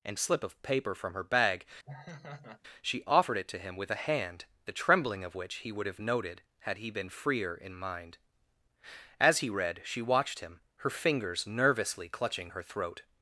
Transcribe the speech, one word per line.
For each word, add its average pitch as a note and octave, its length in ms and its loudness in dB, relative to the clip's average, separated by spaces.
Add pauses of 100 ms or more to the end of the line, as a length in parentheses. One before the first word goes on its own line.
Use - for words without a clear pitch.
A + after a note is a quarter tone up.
And G#2 140 -6
a G2+ 40 -6
slip - 260 2
of - 200 -8
paper C3 320 0
from F#2 200 -6
her F#2+ 80 -4
bag, G2+ 420 4 (1160)
she - 240 -2
offered C#3+ 320 6
it F#2 120 -2
to F#2 80 -8
him F#2 180 -8
with G2 160 -4
a G#2 40 2
hand, F#2+ 500 -2 (200)
the - 60 -8
trembling B2+ 520 4
of F2+ 120 -8
which F2+ 200 -6
he A2+ 160 -8
would G2+ 140 -2
have G2 140 -6
noted G#2+ 420 -2 (180)
had G2 180 -4
he A2 120 -8
been G2 200 -6
freer G#2+ 460 -2
in F#2 180 -14
mind. F2+ 440 -8 (1000)
As D#3+ 200 8
he B2+ 100 0
read, F#2 340 -2
she - 180 -4
watched B2+ 380 2
him, E2+ 220 -12 (160)
her C#3 120 -2
fingers A2+ 560 0
nervously A2 600 2
clutching F#2 440 -4
her F2+ 120 -8
throat. F2+ 380 -4 (200)